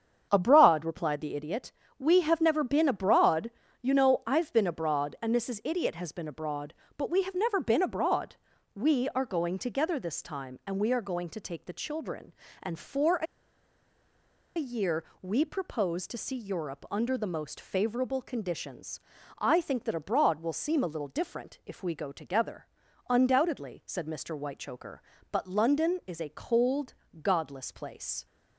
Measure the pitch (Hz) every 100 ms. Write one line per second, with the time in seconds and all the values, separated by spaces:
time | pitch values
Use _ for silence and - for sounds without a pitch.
0 | _ _ _ 196 185 294 226 156 156 160
1 | 160 147 147 147 147 220 - _ _ _
2 | 277 359 302 330 320 302 262 285 320 214
3 | 190 285 220 160 214 _ _ _ 247 277
4 | 262 262 - 294 320 226 190 156 160 143
5 | 147 - 226 233 240 214 - 339 220 165
6 | 175 - 156 135 156 147 147 - _ -
7 | 285 359 370 359 466 403 247 247 294 190
8 | 294 147 - - _ _ _ 196 269 269
9 | 254 254 262 180 170 185 247 233 320 311
10 | 175 - - 147 131 127 - 196 214 247
11 | 196 175 170 214 - 170 - - - 311
12 | 220 113 - _ - - - 170 - 277
13 | 302 359 - _ _ _ _ _ _ _
14 | _ _ _ _ _ 339 262 240 190 160
15 | - _ 180 226 311 - 370 - 185 170
16 | - 233 - 262 202 185 151 139 - 202
17 | 233 254 202 165 151 - - 190 214 233
18 | 254 262 - 240 175 160 143 123 - -
19 | _ - - - 220 339 - 262 - 170
20 | 147 247 262 156 165 156 - 311 180 151
21 | 143 269 349 - - - - - 180 156
22 | 139 - 139 196 170 104 - _ _ _
23 | - 254 254 254 349 - 139 113 - -
24 | 151 156 - 151 143 135 - 123 107 78
25 | _ _ _ 202 185 190 233 294 330 359
26 | - 165 156 - - 233 247 277 262 _
27 | _ 165 151 175 156 139 - - 143 -
28 | - - - _ _